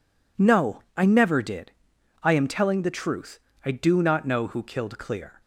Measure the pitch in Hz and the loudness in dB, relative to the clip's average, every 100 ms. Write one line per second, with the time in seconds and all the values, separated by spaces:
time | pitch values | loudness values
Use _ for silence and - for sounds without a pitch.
0 | _ _ _ - 202 214 123 - _ - | _ _ _ 2 4 4 0 -6 _ 0
1 | 190 226 220 147 110 90 - _ _ _ | 4 4 4 0 -2 -10 -12 _ _ _
2 | _ _ 165 160 135 - 196 196 175 - | _ _ 2 2 0 0 0 0 -4 -4
3 | 170 104 - - _ _ 135 131 165 180 | -6 -6 -10 -20 _ _ -8 -2 2 2
4 | 165 156 135 123 113 120 110 - 110 107 | 2 0 -2 -2 -2 -6 -8 -8 -8 -10
5 | - 104 76 - | -8 -8 -8 -20